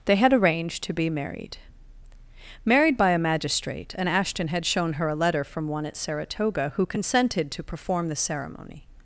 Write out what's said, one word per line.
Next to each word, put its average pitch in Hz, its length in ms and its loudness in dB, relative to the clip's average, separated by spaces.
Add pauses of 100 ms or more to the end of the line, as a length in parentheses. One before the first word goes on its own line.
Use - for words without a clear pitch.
They 196 100 6
had 254 180 6
arranged 170 500 2
to 175 100 -6
be 165 160 0
married - 480 -6 (1040)
married 285 320 6
by 202 140 4
a 175 80 4
magistrate, 160 800 -2
and 185 100 0
Ashton 180 420 0
had 170 180 -2
shown 170 260 0
her 151 160 -2
a 151 60 -2
letter 160 280 2
from 156 240 -6
one 151 200 -4
at - 100 -10
Saratoga 151 800 -4
who 190 100 2
consented 214 640 0
to - 140 -10
perform 170 440 -4
the 151 80 -4
ceremony. - 680 -6 (220)